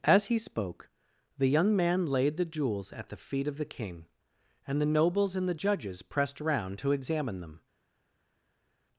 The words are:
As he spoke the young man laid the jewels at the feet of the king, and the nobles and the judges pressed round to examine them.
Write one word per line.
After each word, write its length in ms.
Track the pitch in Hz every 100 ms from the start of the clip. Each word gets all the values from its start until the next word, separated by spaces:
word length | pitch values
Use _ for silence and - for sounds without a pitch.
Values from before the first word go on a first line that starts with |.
As 220 | - 196
he 140 | - 233
spoke 500 | - - 95 - - _ _ _ _ -
the 100 | 135
young 280 | 147 196
man 320 | 202 170 185 165
laid 300 | 135 139 156
the 80 |
jewels 460 | 170 151 135 101 95
at 180 | 127 -
the 80 | 104
feet 300 | - 135 139
of 100 | 143
the 80 |
king, 400 | 147 - 104 85 82 _ _ _ _ _ -
and 140 | 143
the 40 |
nobles 500 | 147 151 170 185 202
and 120 | 185 185
the 80 |
judges 480 | 165 202 196 107 90
pressed 380 | - - 143 -
round 400 | 151 139 95 98
to 140 | 139
examine 480 | 139 135 156 135 95
them. 200 | 85 80 _ _ _ _ _ _ _ _ _ _ _ _ _